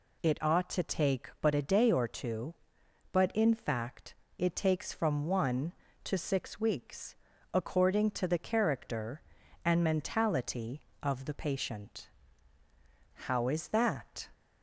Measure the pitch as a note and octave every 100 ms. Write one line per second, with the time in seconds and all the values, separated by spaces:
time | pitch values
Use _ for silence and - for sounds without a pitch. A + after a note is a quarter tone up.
0 | _ _ E3 D3 D#3 E3+ - - E3+ -
1 | C#3+ C3+ - - D#3 D3 C#3+ G3 A#3+ D3
2 | A#2+ - B2 A2 C3 - _ _ _ _
3 | - F#3 F#3 - A3+ A3 - B2 A#2+ -
4 | - - _ - F3+ - G3 F#3 - -
5 | D#3+ D3 D3+ F#3+ C#3 B2+ D#3+ - _ _
6 | - F#3 - F#3+ - - A3 D3 - -
7 | - - _ _ _ F#3 - F#3 F#3 G3+
8 | G#3+ - F3+ E3+ - A3+ F#3+ C3 - A2+
9 | A2 D3+ - - - - E3+ E3+ E3 D#3
10 | - - A3 D3+ - B2 A2+ C#3 - -
11 | D3 C3 C3+ D3 D3+ C#3 - G#2+ G2+ -
12 | - - - _ - - _ _ - _
13 | - - - B2+ A#2+ D#3 - A3 A#3 B2+
14 | - - - - _ _